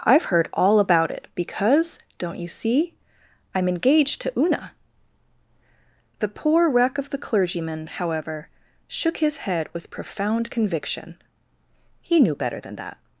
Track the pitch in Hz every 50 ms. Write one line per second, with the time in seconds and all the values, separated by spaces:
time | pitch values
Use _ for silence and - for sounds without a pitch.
0 | - - 247 330 - - 196 170 165 - - - 180 196 220 208 202 - 175 165
1 | 165 165 - - - _ _ - 175 - - - 196 214 269 320 330 - - -
2 | _ _ _ _ 185 175 190 - 170 170 - - - 220 240 277 339 339 _ _
3 | _ _ _ _ _ _ _ _ _ _ _ 185 180 185 180 170 - 254 302 311
4 | 277 - - - - - - 220 294 359 311 - 190 180 _ _ _ _ _ _
5 | _ _ _ _ _ _ _ _ _ _ _ _ _ _ _ _ _ _ _ _
6 | _ _ _ _ 214 208 - - - 302 311 339 349 320 240 240 247 247 254 -
7 | 269 - - 277 - - - 202 185 175 - 175 165 160 160 160 156 160 - -
8 | 180 170 160 156 156 165 156 151 156 _ _ _ _ _ _ _ _ _ - -
9 | - 330 320 - 311 302 302 - - 202 180 165 156 - _ 170 - - - -
10 | - - - - 196 214 220 233 233 - - 233 220 190 175 147 - - - -
11 | - - 165 _ _ _ _ _ _ _ _ _ _ _ _ _ _ _ _ _
12 | _ - 339 339 247 170 147 - 139 120 - - - 98 104 - 95 87 - _
13 | _ _ _ _